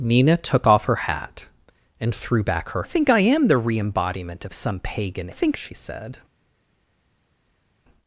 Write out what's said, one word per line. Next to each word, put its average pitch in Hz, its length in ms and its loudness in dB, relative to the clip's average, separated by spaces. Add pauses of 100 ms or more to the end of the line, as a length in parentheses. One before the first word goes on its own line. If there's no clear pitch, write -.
Nina 123 340 6
took - 300 0
off 107 200 6
her - 220 0
hat, - 400 -8 (520)
and 113 140 -2
threw 113 300 -2
back 85 260 -4
her - 140 -4
think 311 300 0
I 226 80 4
am 262 280 4
the 139 120 4
re 113 180 0
embodiment 90 640 -4
of - 120 -8
some 98 240 -2
pagan 92 500 -6
think," 302 300 -2
she - 180 -12
said. - 460 -10 (1900)